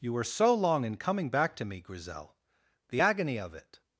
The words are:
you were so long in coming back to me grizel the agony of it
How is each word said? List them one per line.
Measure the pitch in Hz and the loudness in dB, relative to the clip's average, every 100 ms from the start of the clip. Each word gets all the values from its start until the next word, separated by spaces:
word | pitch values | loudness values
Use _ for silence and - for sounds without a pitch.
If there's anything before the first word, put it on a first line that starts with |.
you | 120 | -2
were | 120 | -2
so | 113 - 226 | -2 4 4
long | 233 180 156 | 6 4 2
in | 117 107 | 0 -2
coming | - 202 151 | -2 -2 0
back | 131 160 - | 2 0 -2
to | 107 | -8
me | 92 | -8
grizel | 90 92 85 78 76 _ _ _ _ _ _ | -10 -12 -10 -12 -14 _ _ _ _ _ _
the | 123 | 2
agony | 190 202 160 117 | 2 2 -2 -4
of | 90 | -6
it | 80 _ - _ | -12 _ -20 _